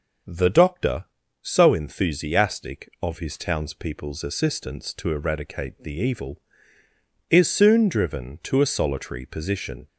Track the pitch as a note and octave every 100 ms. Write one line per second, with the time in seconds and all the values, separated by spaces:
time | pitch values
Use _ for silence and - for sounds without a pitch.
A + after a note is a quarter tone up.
0 | _ _ - F2 F#2 D3+ F3+ - D2 B1+
1 | - _ _ _ - - E3+ F#2+ D2+ -
2 | F#2 C#2+ D2+ F2 G#2 - C2 C#2 - _
3 | F2 D#2+ D#2 - - D#2+ D#2 - E2 D2+
4 | D2+ C#2+ D2 - D#3 - C2 C2+ - -
5 | F2 D2+ D#2+ D#2 D2 - C2+ - C#2+ D2
6 | A#2+ A#2+ C2+ - _ _ _ _ _ _
7 | _ _ _ E3+ F3 - G#3 A3+ G#3+ A2
8 | E2+ C#2+ B1 D2 - C3+ C#3+ - D2+ C#2
9 | - B1 B1+ D#2 E2+ G2 - A#1+ B1+